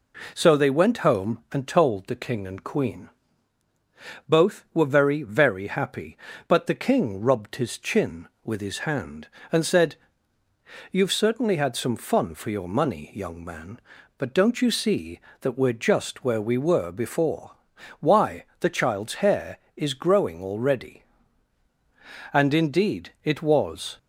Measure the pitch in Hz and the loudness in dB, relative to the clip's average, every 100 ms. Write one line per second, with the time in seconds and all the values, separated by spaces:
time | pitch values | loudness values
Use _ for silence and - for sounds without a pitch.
0 | _ - - - 175 147 143 135 202 233 | _ -18 -16 4 6 6 4 4 2 4
1 | 165 110 98 117 _ 143 131 180 147 98 | 2 2 -2 -6 _ -6 0 2 2 0
2 | - 123 - 117 95 95 - 151 127 92 | -8 -10 -6 -6 -6 -10 -6 -2 -2 -4
3 | - _ _ _ _ _ _ _ _ _ | -18 _ _ _ _ _ _ _ _ _
4 | - - - 156 196 - _ 165 147 143 | -20 -20 2 4 4 0 _ -2 2 4
5 | 143 147 110 110 139 95 101 - 135 - | 4 0 -2 2 2 2 -6 -6 -6 -8
6 | 80 - - - _ 170 - 160 - 269 | -14 -16 -20 -20 _ 2 2 -4 2 2
7 | 135 95 117 123 104 - 120 - - 220 | 0 0 0 0 -2 -8 -6 -6 -2 -2
8 | 131 82 - _ - 107 101 - 160 143 | -2 -8 -18 _ -8 -6 -6 -6 -4 -4
9 | 73 76 - - - 165 156 180 160 - | -6 -14 -18 -20 -2 -2 2 2 2 -2
10 | _ _ _ _ _ _ _ - - 185 | _ _ _ _ _ _ _ -20 -6 0
11 | 185 - 214 226 226 165 143 - 131 110 | 0 2 0 0 0 0 0 -2 -4 -4
12 | - 226 104 - - 104 87 107 156 80 | 0 0 0 -6 -6 -6 -2 0 0 -2
13 | 73 107 90 82 85 80 85 120 _ - | -12 -10 -10 -10 -14 -14 -14 -18 _ -20
14 | _ _ 123 - 214 247 247 - 220 135 | _ _ -2 2 2 2 -2 0 -2 -2
15 | 82 87 - _ 135 127 131 117 - 175 | -4 -14 -18 _ -6 0 0 2 2 2
16 | - - 127 110 107 123 151 160 87 90 | 0 -4 -2 0 0 0 2 0 0 -6
17 | 113 - 160 85 - _ _ _ - - | -4 0 -2 -2 -12 _ _ _ -20 -4
18 | 147 208 160 - - _ 175 - 139 101 | 4 4 4 -4 -18 _ -2 0 0 0
19 | 110 - 202 123 82 - _ - 147 131 | -6 0 2 2 -4 -16 _ -6 -6 -2
20 | 170 202 127 82 95 104 127 131 - - | 2 2 2 -6 -8 -2 0 0 -4 -20
21 | _ _ _ _ _ _ _ _ _ _ | _ _ _ _ _ _ _ _ _ _
22 | - - - 143 143 156 160 165 208 101 | -20 -18 0 2 4 4 2 2 0 -2
23 | 87 _ 151 147 151 147 92 82 - - | -10 _ -4 -2 2 2 2 -6 -14 -14